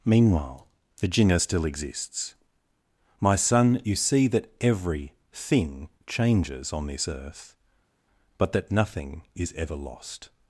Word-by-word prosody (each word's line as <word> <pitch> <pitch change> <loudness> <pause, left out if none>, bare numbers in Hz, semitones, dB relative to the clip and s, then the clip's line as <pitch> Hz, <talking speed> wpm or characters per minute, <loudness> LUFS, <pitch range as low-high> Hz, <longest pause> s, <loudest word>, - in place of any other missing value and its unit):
"Meanwhile 90 - +3 0.3
Virginia 90 -1 +4
still 85 -1 +1
exists. 75 -2 -6 0.9
My 100 0 +4
son, 120 +3 +5
you 105 -2 -1
see 135 +7 +4
that 115 -2 -1
every 90 -11 -1 0.2
thing 70 -1 -1 0.2
changes 90 - 0
on 75 -2 -5
this 70 -1 -3
earth, 70 +3 -11 0.8
but - - 0
that - - -2
nothing 100 -7 -2
is 90 -2 -5
ever 80 -1 -6
lost. 70 -1 -13
85 Hz, 120 wpm, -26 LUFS, 75-110 Hz, 0.9 s, son